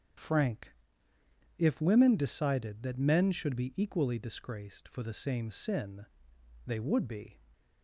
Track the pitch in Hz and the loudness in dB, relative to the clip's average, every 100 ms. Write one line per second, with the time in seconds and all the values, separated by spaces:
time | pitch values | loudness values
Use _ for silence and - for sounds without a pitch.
0 | _ - - 156 135 107 - _ _ _ | _ -20 0 2 2 -2 -14 _ _ _
1 | _ _ _ _ _ - 165 - 156 220 | _ _ _ _ _ 0 0 2 4 6
2 | 262 202 143 - 143 135 110 104 127 127 | 6 6 0 0 0 0 -2 -8 -8 0
3 | 139 165 190 180 151 123 123 - 202 175 | 4 4 4 0 -2 -2 -4 -2 -2 0
4 | 131 117 113 - - 107 101 - - - | 0 0 -6 -10 -10 -10 -10 -16 -12 -8
5 | 113 110 - 123 113 - - 185 101 98 | -8 -6 -4 -4 -4 -6 -4 -4 -4 -12
6 | 104 _ - - - - - 113 120 240 | -18 _ -20 -20 -20 -16 -6 -4 0 -2
7 | 123 107 104 - _ _ _ _ | -2 -8 -12 -20 _ _ _ _